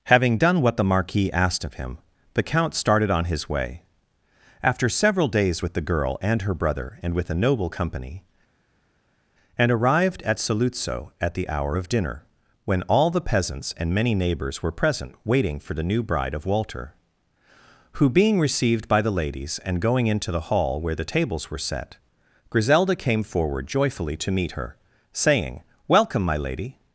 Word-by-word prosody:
Having 125 -2 +6
done 175 0 +5
what 120 -3 +2
the 105 - +3
Marquis 95 +1 +1
asked 90 0 +1
of - - -9
him, 65 -1 -10 0.3
the - - +1
Count 165 +1 0
started 110 -2 +3
on 85 -1 +1
his 80 -4 -3
way 65 -4 -4 0.8
after 125 0 +2
several 190 - +3
days 95 -8 +1
with 90 -1 -4
the 85 - -1
girl 75 -5 -1
and 110 +1 0
her 100 -2 -2
brother 75 -6 -3
and 85 0 -4
with 90 0 -3
a - - -2
noble 110 -2 +1
company, 85 0 -7 1.3
and 120 0 +5
arrived 145 +11 +3
at 110 0 -1
Saluzzo 120 - -2
at 85 0 -2
the 90 0 -4
hour 75 +2 -2
of 90 -1 -3
dinner, 90 - -2 0.4
when 90 -2 0
all 155 +4 +4
the 180 - 0
peasants 85 - -2
and 85 +1 -2
many 110 +2 +2
neighbors 85 -7 -2
were - - -1
present - - -1
waiting 110 - +1
for - - -9
the 80 - -4
new 105 +7 0
bride 75 - -2
of 75 +4 -7
Walter; 100 - -3 1.0
who 145 - +4
being 200 - +5
received 125 -6 +1
by 105 -1 +4
the 110 - 0
ladies 75 -5 -4
and 90 -2 -3
going 120 +1 +2
into 105 -3 -1
the 85 -2 -4
hall 75 - 0
where 80 -1 -3
the 80 - -5
tables 165 +1 -2
were - - -7
set, - - -5 0.5
Griselda 155 - +4
came 115 -9 0
forward 80 -10 -3
joyfully 100 - -1
to 80 - -3
meet 90 -4 -1
her, - - -9 0.4
saying, 65 - +2 0.3
"Welcome, - - +4
my 80 -4 0
lady." 70 -3 -7
95 Hz, 180 wpm, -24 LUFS, 80-120 Hz, 1.3 s, Having